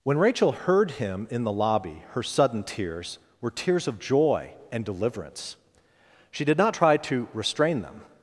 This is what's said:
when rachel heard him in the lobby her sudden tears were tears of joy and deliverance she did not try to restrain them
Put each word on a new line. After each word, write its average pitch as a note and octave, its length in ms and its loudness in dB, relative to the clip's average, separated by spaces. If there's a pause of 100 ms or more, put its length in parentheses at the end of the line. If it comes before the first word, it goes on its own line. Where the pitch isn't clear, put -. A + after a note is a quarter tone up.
when C#3 140 0
rachel F#3 340 4
heard F#3+ 400 2
him G#2 380 -6
in A#2+ 140 -4
the A2 80 -2
lobby G2+ 520 0 (100)
her B2 100 -4
sudden A#2 400 2
tears F2 560 -8 (200)
were A#2+ 120 -4
tears F3+ 360 -2
of A#2 120 -6
joy C3 540 2 (180)
and A#2 120 -4
deliverance F#2+ 760 -6 (720)
she - 120 -6
did D3+ 140 4
not G3+ 180 4
try D#3 240 6
to B2+ 360 -2
restrain C#3+ 480 0
them C2+ 220 -14 (200)